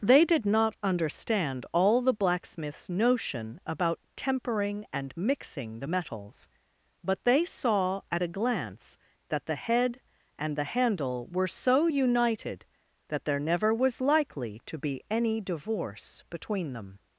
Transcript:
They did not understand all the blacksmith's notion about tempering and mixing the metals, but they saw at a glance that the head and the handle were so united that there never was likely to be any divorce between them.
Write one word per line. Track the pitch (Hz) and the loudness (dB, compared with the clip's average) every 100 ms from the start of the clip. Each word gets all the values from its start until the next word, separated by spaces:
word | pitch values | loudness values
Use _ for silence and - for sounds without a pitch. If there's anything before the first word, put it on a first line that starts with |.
They | 202 269 | 8 6
did | 320 330 202 | 6 2 2
not | 214 220 - | 2 2 0
understand | 202 180 160 - - 214 151 131 - | -2 0 0 -4 -2 0 0 -4 -2
all | 170 190 240 | 2 4 4
the | 247 | 2
blacksmith's | 226 190 175 - - 151 - - | 2 2 0 -4 -6 -6 -6 -4
notion | 180 240 247 - 120 110 131 - | 2 2 2 0 -4 -6 -8 -8
about | 156 175 170 _ | 0 0 0 _
tempering | - - 262 - 220 202 208 214 | -6 -2 -2 -2 -2 -2 -4 -8
and | 139 139 | -8 -6
mixing | - 208 277 - - 113 113 | -2 -2 -2 -4 -8 -8 -6
the | |
metals, | 143 185 - 107 101 - - _ _ _ _ _ | -2 -2 -2 -8 -10 -16 -20 _ _ _ _ _
but | 175 190 | -2 0
they | 240 269 | 4 2
saw | 349 - 247 208 185 196 _ | 2 -2 2 2 2 -2 _
at | 170 | -2
a | 175 | -2
glance | 180 240 208 110 95 - - _ _ _ | 0 0 0 -4 -8 -14 -16 _ _ _
that | 147 - | -4 -2
the | |
head | 143 - 240 247 240 _ _ _ - | -4 0 2 2 -4 _ _ _ -6
and | 156 | -2
the | 147 | -2
handle | 147 247 247 180 131 123 120 | -2 2 2 2 0 -2 -2
were | 180 185 | 0 0
so | - - 262 | 0 2 4
united | 330 285 254 240 240 226 120 95 - _ _ _ _ | 4 2 2 4 2 0 -4 -8 -12 _ _ _ _
that | 147 | -4
there | - 143 | 0 0
never | 147 175 214 | 0 2 2
was | 226 262 - | 2 0 2
likely | 262 311 294 - 117 104 | 2 2 0 -4 -6 -8
to | - 147 | -10 -4
be | 143 131 - | -4 -4 -2
any | 226 233 220 | 0 0 0
divorce | 190 165 202 214 120 104 - - - | -2 -4 -2 -2 -4 -6 -10 -10 -10
between | 170 - 202 160 | -10 -4 -2 -2
them. | 123 101 95 _ | -6 -8 -14 _